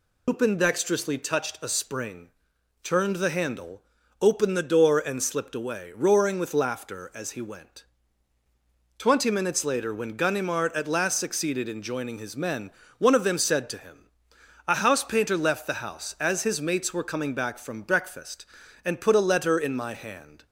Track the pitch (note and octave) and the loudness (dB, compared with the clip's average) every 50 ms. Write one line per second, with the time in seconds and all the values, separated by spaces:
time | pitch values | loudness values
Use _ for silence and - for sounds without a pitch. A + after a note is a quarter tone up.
0 | _ _ _ _ _ - B3 - B3 A3 G3+ E3+ F3+ F3 E3+ - - - E3+ C#3+ | _ _ _ _ _ -2 2 4 2 2 4 4 2 2 2 0 -2 -2 -2 -2
1 | - - C#3+ C3 - - D#3+ D#3 - - - - - B2 - - - _ C#3 C3 | -2 -4 -4 -4 -4 -2 -2 -2 -2 -4 -10 -8 -6 -4 -4 -4 -4 _ -6 -6
2 | B2 G#2+ F#2 F2 F2 _ _ _ _ _ _ _ _ _ _ _ _ - E3 F3+ | -6 -6 -10 -14 -18 _ _ _ _ _ _ _ _ _ _ _ _ 0 2 2
3 | G3 G3+ G3 F3 F#3+ F3 D3+ F3+ F3 C#3 A2+ G2 F2 E2+ F#2 G2+ _ _ _ _ | 2 2 0 0 -2 0 0 0 -2 -2 -4 -6 -10 -14 -16 -18 _ _ _ _
4 | _ _ _ _ F#3 G#3 G#3+ - G#3+ F#3+ F#3+ F3+ E3 C3+ E3 D#3+ D#3+ D3+ D3+ D3+ | _ _ _ _ 4 4 6 4 0 2 2 0 2 4 6 8 8 8 6 4
5 | D3+ D3+ C3 B2+ - - - D3 - - - A#2+ A#2 B2+ A#2+ G2 F2+ F2 E2+ G#2+ | 2 -2 -4 -2 -4 -2 -2 -4 -4 -4 -8 -8 -6 -6 -8 -10 -12 -14 -4 0
6 | C#3 F#3+ G#3 G3+ G3+ G3 F#3+ F#3 F3 - - D3 C#3 B2+ A#2 - - - G2+ F2+ | 4 6 6 6 4 2 0 -2 -4 0 2 2 2 2 -2 -6 -8 -12 -12 -12
7 | F2+ - - A2+ G#2+ - - B2 A#2 G#2 G#2 F2+ D#2+ _ _ - _ _ _ _ | -12 -12 -12 -10 -10 -10 -8 -8 -10 -10 -12 -16 -18 _ _ -20 _ _ _ _
8 | _ _ _ _ _ _ _ _ _ _ _ _ _ _ _ _ _ _ _ _ | _ _ _ _ _ _ _ _ _ _ _ _ _ _ _ _ _ _ _ _
9 | - A3 C#4 C#4+ C#4+ A#3 G#3 G3 F#3 F3+ E3 - - D3 C3+ A#2+ A2 A2+ G#2+ G#2 | 4 4 4 6 4 0 0 0 -2 0 -2 -2 -2 0 -2 -2 -2 -4 -4 -4
10 | A#2 A2+ A2 A#2 E3+ F#3 G3 G3+ F#3+ F3+ E3+ E3 E3 E3 - D#3 D3 D3+ D#3 E3+ | -6 -8 -2 0 0 0 0 0 -2 -2 0 0 -2 -2 -2 -4 -2 -2 0 0
11 | F3+ F#3+ - - F#3 D#3 - - E3 D3+ C3+ B2+ A#2+ A2+ A2 A2 G2+ A2+ B2 B2+ | 0 0 -2 -4 -4 -4 -4 -4 -4 -2 -2 -2 -4 -4 -6 -8 -8 -6 -6 -6
12 | B2 A#2+ A#2 G#2 A2 G2+ - C3 F3 F3+ D3+ A#2+ G2+ F#2+ _ _ - - _ _ | -6 -6 -8 -10 -12 -12 -8 -6 -4 -4 -4 -4 -8 -12 _ _ -20 -20 _ _
13 | F#3 B3 C4+ B3 F#3 G3 F3+ D#3+ - - E3 C#3 B2+ - - G2 - F2+ E2 - | 4 6 6 6 4 2 0 0 0 2 2 0 0 -4 -12 -12 -12 -18 -20 -20
14 | _ _ _ _ _ _ _ _ - - - - _ - F3 - G3 A#3+ C#4 C4+ | _ _ _ _ _ _ _ _ -20 -20 -20 -12 _ -2 0 2 4 4 4 4
15 | - - A3 A3+ G#3+ - G3 E3+ D#3 D#3 D3+ - - - C3+ - A#2+ G#2+ E2 D#2+ | 0 0 0 0 2 2 0 2 2 2 0 0 -4 -6 -6 -4 -6 -10 -10 -10
16 | - - - _ D3 E3 F#3+ F3+ - A3 G3 D3+ C#3+ E3 F3+ F#3 F3 - - F3 | -12 -12 -8 _ -2 0 0 0 0 -2 -2 -2 -2 -2 -2 -2 -2 -4 -4 -4
17 | - - - D#3 D#3 C#3+ B2+ C3+ B2+ B2 A#2+ - - - A2+ A2 G2+ - F#3 F3 | -4 -4 -4 -4 -2 -2 -2 -2 -2 -4 -4 -8 -12 -10 -10 -10 -2 0 0 0
18 | - - - - D#2 - - - - _ - - - - - - _ F3+ E3+ - | 0 -4 -14 -16 -14 -14 -16 -16 -16 _ -20 -20 -20 -20 -20 -6 _ -4 -4 0
19 | - A3 G#3+ G#3+ G3 F#3 F#3 F3 D#3+ E3 D#3+ D#3+ D3+ C#3 C3+ B2+ A#2+ A#2 A2+ - | 4 6 6 6 6 4 2 2 4 2 2 2 2 -2 -2 -4 -6 -6 -8 -10
20 | - A2+ G2 F2 D2+ D2 D2+ D2 - _ | -12 -12 -12 -14 -16 -20 -20 -20 -20 _